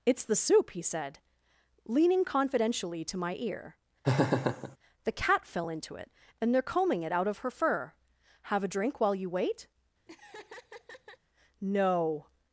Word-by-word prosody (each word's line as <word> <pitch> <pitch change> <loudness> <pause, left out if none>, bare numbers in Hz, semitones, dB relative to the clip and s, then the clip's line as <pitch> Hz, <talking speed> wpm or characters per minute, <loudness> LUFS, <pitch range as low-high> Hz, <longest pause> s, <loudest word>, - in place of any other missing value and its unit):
"It's 250 +1 +3
the 215 - +1
soup," 395 - +5
he 175 - -8
said, 160 -4 -4 0.7
leaning 345 +10 +4
confidentially 230 - 0
to 185 - -6
my 175 0 -3
ear. 230 +1 -7 1.3
"The - - -1
cat 390 +1 +2
fell 170 -3 -5
into 160 -1 -8
it, - - -13 0.3
and 230 +2 +2
they're 260 - +5
combing 345 - +1
it 160 - -5
out 180 +3 +1
of 210 - -3
her 255 - -3
fur. 315 +7 0 0.5
Have 205 -2 -1
a - - 0
drink 220 +8 -3
while 200 -2 +4
you 190 -1 -5
wait? 430 - -3 1.9
No! 180 -6 +1
205 Hz, 145 wpm, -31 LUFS, 180-260 Hz, 1.9 s, soup